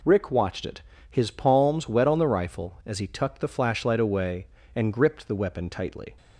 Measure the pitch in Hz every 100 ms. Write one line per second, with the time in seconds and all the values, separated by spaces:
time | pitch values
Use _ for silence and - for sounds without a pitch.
0 | 151 196 - 127 95 - - - - -
1 | - - 110 - 139 135 143 160 147 113
2 | 131 156 156 98 87 - 90 - - 98
3 | 98 - 135 - - - 123 110 123 113
4 | 110 98 92 90 - - - 120 110 104
5 | 147 - - 101 95 - 87 - 92 -
6 | - - -